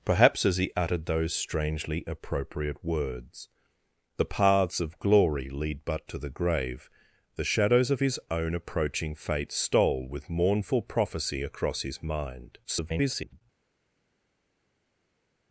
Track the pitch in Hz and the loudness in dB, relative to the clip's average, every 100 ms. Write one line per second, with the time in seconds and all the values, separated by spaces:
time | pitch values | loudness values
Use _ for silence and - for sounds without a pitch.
0 | - 95 127 - 101 90 92 - 85 87 | 0 6 6 6 2 2 0 0 0 -2
1 | 80 80 80 - - 78 76 78 - 78 | 0 0 0 -4 -4 -2 0 -2 -2 -4
2 | - 80 - 73 69 76 73 73 82 80 | -4 -10 -4 -4 -4 -4 -4 -4 -2 -2
3 | 67 64 64 - - _ _ _ _ _ | -2 -6 -12 -18 -20 _ _ _ _ _
4 | _ - - - 98 98 92 - 80 - | _ -4 -2 4 4 4 2 -2 -4 -2
5 | 101 104 87 71 67 69 76 73 - 78 | 6 6 6 2 -4 -2 -2 -2 -4 -4
6 | - 76 71 - 87 80 64 62 - _ | -4 -8 -8 0 0 2 -2 -6 -14 _
7 | _ _ _ - - - 104 123 127 135 | _ _ _ -6 -2 2 4 4 4 0
8 | 135 - _ 82 82 85 - 87 76 - | 0 -2 _ -2 0 -2 -2 -2 -2 -2
9 | 78 78 - 76 73 - - 117 90 65 | -6 -6 -4 -4 -2 -4 2 4 4 2
10 | 65 71 - 82 90 104 - 123 - - | -4 -8 -4 2 2 2 0 -2 0 -2
11 | 104 82 - 69 69 - 78 69 69 - | -2 -2 -6 -4 -6 -2 -2 -2 -8 -6
12 | 78 76 69 64 60 - - - 82 - | -4 -4 -6 -10 -16 -18 -6 -6 -2 -2
13 | 139 - - - _ _ _ _ _ _ | -2 -2 -10 -14 _ _ _ _ _ _
14 | _ _ _ _ _ _ _ _ _ _ | _ _ _ _ _ _ _ _ _ _
15 | _ _ _ _ _ | _ _ _ _ _